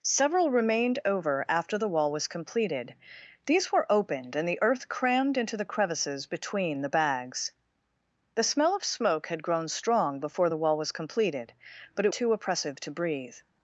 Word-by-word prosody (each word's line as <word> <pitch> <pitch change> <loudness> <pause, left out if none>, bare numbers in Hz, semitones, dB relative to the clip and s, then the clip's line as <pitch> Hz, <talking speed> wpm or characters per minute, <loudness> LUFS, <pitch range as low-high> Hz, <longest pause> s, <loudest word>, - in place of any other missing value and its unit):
Several 315 +5 +4
remained 240 0 +3
over 155 -9 0
after 170 +5 0
the 220 0 -1
wall 155 -4 +1
was 150 0 -1
completed; 175 +7 -3 0.5
these 360 +7 +3
were 355 -5 +4
opened 145 -12 0
and 155 +3 0
the - - 0
earth 255 +4 +2
crammed 260 +2 +2
into 235 -2 -1
the 210 -2 -5
crevices 150 -8 -1
between 170 -2 -3
the 140 - -3
bags. 135 -5 0 0.8
The 230 - +1
smell 300 - +3
of 405 - -6
smoke 165 -9 0
had 165 -2 -6
grown 165 -2 -1
strong 195 -5 +1
before 155 +5 +1
the 165 - -1
wall 155 -1 +2
was 155 - -3
completed, 160 - -2 0.4
but 200 - +1
it 205 - +3
too 235 +2 +1
oppressive 175 -9 -2
to 155 - -8
breathe. 145 -5 -4
175 Hz, 170 wpm, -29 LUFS, 150-230 Hz, 0.8 s, Several